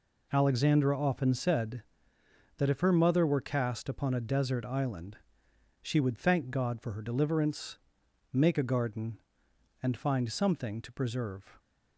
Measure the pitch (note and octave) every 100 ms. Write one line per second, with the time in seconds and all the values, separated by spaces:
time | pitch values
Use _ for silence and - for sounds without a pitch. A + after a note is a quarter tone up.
0 | _ _ _ C#3+ C#3 B2 D3 D3 C#3 C#3
1 | C#3+ - C3 B2+ - C#3+ A2 A#2+ - _
2 | _ _ _ _ _ - C#3 C#3 F#3 E3+
3 | E3+ F3 D#3+ C#3+ - C#3+ B2 A#2+ - -
4 | C3+ B2+ A2+ C#3 B2+ B2+ A#2 C3+ C3+ F2+
5 | F2+ A2 _ _ _ _ _ _ - D#3
6 | B2+ A#2+ F3+ F3+ B2+ C3 B2 A#2 B2 G#2
7 | A2 A#2+ D3 D#3+ D3+ D3 - - _ _
8 | _ _ _ B2 D#3+ D#3+ B2+ B2+ A#2 G#2+
9 | A2+ G#2+ _ _ _ _ _ _ B2+ A#2
10 | D3 C3+ A#2+ - G3+ E3 A2+ G#2+ - -
11 | B2 B2 A2+ F#2+ - - _ _ _